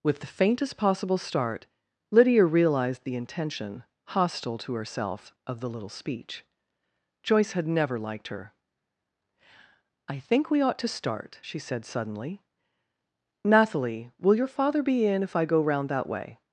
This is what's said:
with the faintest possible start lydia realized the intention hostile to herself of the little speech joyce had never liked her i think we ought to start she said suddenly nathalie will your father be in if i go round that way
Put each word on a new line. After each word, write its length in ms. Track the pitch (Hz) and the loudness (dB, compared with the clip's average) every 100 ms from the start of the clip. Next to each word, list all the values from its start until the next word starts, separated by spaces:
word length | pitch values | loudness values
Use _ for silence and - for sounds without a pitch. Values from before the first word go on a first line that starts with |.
with 180 | 151 143 | 0 -2
the 200 | - - | -8 0
faintest 360 | 190 247 277 - | 2 2 -4 0
possible 420 | 202 190 185 185 | 0 0 -2 -4
start 480 | - 151 117 110 - _ _ _ _ | -2 -4 -4 -6 -14 _ _ _ _
lydia 340 | 214 247 240 | 6 8 6
realized 600 | 170 165 170 139 123 127 | 6 6 4 2 -2 -4
the 120 | - | -6
intention 680 | 123 120 - 156 - 104 110 - _ | -6 -6 -6 -6 -6 -10 -10 -16 _
hostile 520 | - 196 175 - 127 117 | -4 0 0 -2 -8 -8
to 160 | - | -6
herself 580 | 117 107 - 104 92 - _ | -6 -6 -6 -6 -6 -14 _
of 140 | - 117 | -12 -8
the 100 | 123 | -8
little 200 | 117 98 | -10 -12
speech 540 | - - 117 - - _ _ _ _ _ _ _ _ | -10 -8 -8 -10 -16 _ _ _ _ _ _ _ _
joyce 300 | - 220 208 | 2 2 4
had 160 | 185 160 | -2 0
never 320 | 165 147 120 | 0 0 -2
liked 300 | 107 110 - | -4 -8 -10
her 220 | 101 95 _ _ _ _ _ _ _ _ _ _ - - _ _ _ - | -12 -12 _ _ _ _ _ _ _ _ _ _ -20 -20 _ _ _ -10
i 100 | 139 | -10
think 320 | - 247 302 | 0 0 2
we 120 | 294 | 0
ought 180 | 269 - | 0 -2
to 180 | 233 - | -6 -4
start 420 | 131 107 - - | -6 -6 -10 -18
she 180 | - 160 | -12 -12
said 260 | - 120 | -6 -8
suddenly 560 | 107 123 107 104 131 202 _ _ _ _ _ _ _ _ _ _ | -4 -6 -4 -6 -8 -10 _ _ _ _ _ _ _ _ _ _
nathalie 680 | 208 220 220 156 123 113 120 _ | 6 6 6 0 -2 -6 -10 _
will 140 | 180 | 4
your 120 | 220 262 | 4 2
father 360 | - 277 294 | 0 0 0
be 220 | 269 254 | 0 2
in 160 | 214 196 | 2 0
if 140 | 190 | 0
i 100 | 175 | 0
go 160 | 160 160 | 2 2
round 280 | 151 143 139 | 4 0 0
that 180 | 135 - | -2 -2
way 320 | 101 - - _ | -6 -8 -16 _